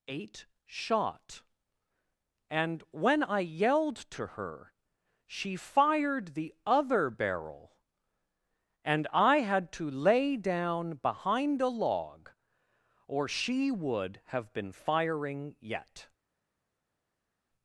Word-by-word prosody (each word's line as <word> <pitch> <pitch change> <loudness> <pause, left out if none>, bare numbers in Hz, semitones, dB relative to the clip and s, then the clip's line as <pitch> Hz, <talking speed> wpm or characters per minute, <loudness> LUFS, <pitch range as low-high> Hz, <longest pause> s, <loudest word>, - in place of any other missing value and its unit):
Eight - - -10 0.2
shot, - - -3 1.1
and 160 +1 -1
when 240 - +3
I 205 -7 +1
yelled 235 - +2
to - - -7
her - - -11 0.5
she 195 -1 -5
fired 280 - +2
the 155 +1 -7
other 270 - +4
barrel 85 -9 -4 1.1
and 150 0 +1
I 285 +3 +7
had 195 - 0
to 160 -4 -5
lay 235 - +4
down 175 -4 -2
behind 265 - 0
a 255 - +3
log 80 - -3 0.8
or 140 0 -2
she 265 +3 0
would 130 - -3
have 120 -5 -6
been 100 -3 -6
firing 145 - -2
yet. 110 0 -9
170 Hz, 100 wpm, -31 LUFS, -, 1.1 s, I